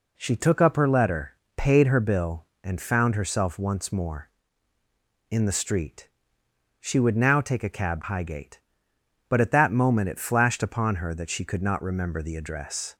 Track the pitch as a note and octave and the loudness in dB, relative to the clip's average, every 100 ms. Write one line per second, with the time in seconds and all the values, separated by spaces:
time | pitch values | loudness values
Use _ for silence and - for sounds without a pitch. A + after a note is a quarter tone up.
0 | _ _ - A2+ D#3+ D#3+ E3+ - C#3+ C3 | _ _ -4 0 2 4 4 4 2 4
1 | G#2+ D#2+ C#2 _ _ - C#3+ C#3 C3+ B2+ | 2 0 -6 _ _ -4 4 6 6 4
2 | A2 G2 E2+ E2 _ _ F#2 F2+ - A#2+ | 2 0 0 -6 _ _ -8 -6 0 2
3 | A#2+ G#2+ F#2+ - F#2 F#2 G2 G2 - G2 | 2 0 -2 -2 -2 -2 -4 -4 -4 -4
4 | E2+ D2+ - _ _ _ _ _ _ _ | -4 -6 -12 _ _ _ _ _ _ _
5 | _ _ _ A2 G#2 - - G2+ D2 - | _ _ _ 0 0 -2 -2 -2 -2 -12
6 | - _ _ _ _ _ _ _ - C3+ | -20 _ _ _ _ _ _ _ -2 2
7 | A#2+ A2 C3 C#3+ - B2+ G2+ - F2+ E2 | 2 4 2 2 0 -4 -4 -4 -4 -4
8 | - F#2+ E2+ D2 - - _ _ _ _ | -6 -6 -6 -8 -12 -20 _ _ _ _
9 | _ _ _ A#2+ A2+ D3 D3+ B2 B2+ A2+ | _ _ _ 2 4 4 4 4 2 2
10 | F#2+ - - A#2 A#2+ - G#2+ - A2 F#2 | 0 -4 -2 2 2 0 -4 -2 -2 -2
11 | E2+ E2 E2+ - F2+ G2 G2+ F#2+ F#2 F#2 | -4 -6 -8 -8 -6 -2 -2 -2 -4 -4
12 | F2 D#2+ D#2 D#2+ D#2 D2+ C#2+ - - | -4 -4 -6 -8 -8 -10 -10 -10 -10